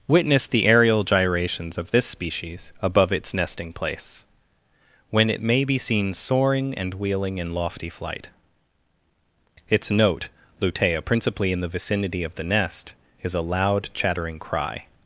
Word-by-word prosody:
Witness 150 -4 +5
the 115 -6 +2
aerial 115 -1 +7
gyrations 90 -3 0
of 85 0 -7
this 120 +1 +5
species 85 0 -4
above - - +3
its - - -3
nesting 85 -1 -3
place, - - -6 0.8
when 110 0 +4
it 110 - -2
may 120 +4 +3
be 135 -1 +1
seen 105 -6 +1
soaring 135 +6 +1
and 95 -4 -5
wheeling 95 -1 -3
in 85 -1 -5
lofty 85 -1 -5
flight. - - -9 1.4
Its - - +3
note, 105 -4 +2 0.3
lutea 80 -2 0
principally 110 -4 0
in 90 -1 -2
the 90 - -3
vicinity 95 0 -2
of 80 +2 -8
the - - -7
nest, 95 +1 0 0.3
is 90 0 -4
a 85 - 0
loud, 95 +4 0
chattering 85 -4 -2
cry. - - -5
95 Hz, 150 wpm, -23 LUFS, 85-110 Hz, 1.4 s, aerial